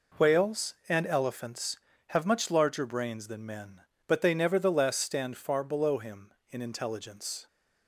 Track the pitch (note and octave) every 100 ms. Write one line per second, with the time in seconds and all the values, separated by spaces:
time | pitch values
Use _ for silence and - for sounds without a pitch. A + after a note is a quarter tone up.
0 | _ - D#3 D#3+ G#3 A3 - - - E3
1 | E3+ D3+ C3 - A#2 A#2+ - - _ _
2 | _ E3 E3+ A3+ - E3 D3+ D3 B2+ A#2+
3 | A#2+ A2 G#2 A2 A2 G#2 G2+ F#2+ _ _
4 | - D#3+ F3+ E3 E3+ F#3+ F#3 D#3 C3+ -
5 | - C#3+ B2+ A#2+ - C#3 C#3 D3 D3+ C3+
6 | A2 G2 G2+ _ _ B2 A#2+ A2+ A#2+ G#2+
7 | G#2+ G2+ - - - _ _ _